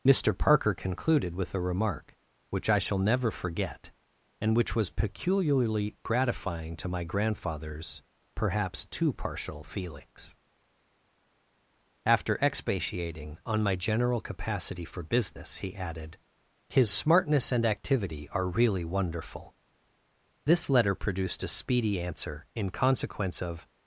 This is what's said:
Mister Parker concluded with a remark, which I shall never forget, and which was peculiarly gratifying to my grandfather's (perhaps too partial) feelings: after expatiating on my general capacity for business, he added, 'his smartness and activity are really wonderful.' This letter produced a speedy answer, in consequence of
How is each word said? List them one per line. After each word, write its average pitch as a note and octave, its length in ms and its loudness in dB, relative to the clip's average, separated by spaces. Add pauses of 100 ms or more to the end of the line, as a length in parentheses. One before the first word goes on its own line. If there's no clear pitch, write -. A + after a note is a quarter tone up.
Mister C3 300 6
Parker - 400 4
concluded F#2 640 0
with F#2 180 -2
a F#2+ 80 0
remark, F2+ 540 0 (340)
which G2 220 0
I G#2 80 4
shall G2+ 180 0
never A2+ 320 2
forget, F2+ 640 -6 (480)
and A2 180 2
which A#2 180 0
was A2 140 0
peculiarly B2 1120 0
gratifying F2+ 760 -2
to - 100 -6
my F2+ 160 -2
grandfather's D#2+ 960 -4 (320)
(perhaps G2+ 520 -2
too - 280 0
partial) D2+ 480 -6
feelings: - 760 -8 (1700)
after A2+ 360 2
expatiating E2+ 1040 -2
on A2 160 0
my G2+ 140 2
general A#2 460 0
capacity F2+ 640 -4
for - 180 -8
business, - 540 -2
he F#2+ 180 -4
added, E2 420 -6 (520)
'his B2 200 6
smartness D3+ 640 4
and A#2 140 2
activity G2+ 640 -2
are F#2 180 0
really F#2+ 380 2
wonderful.' E2 680 -4 (920)
This E3+ 240 4
letter A2 260 4
produced F#2+ 480 -2
a F2+ 60 0
speedy A2+ 500 2
answer, D2+ 560 -6
in G2+ 140 -2
consequence - 720 0
of E2+ 260 -6 (200)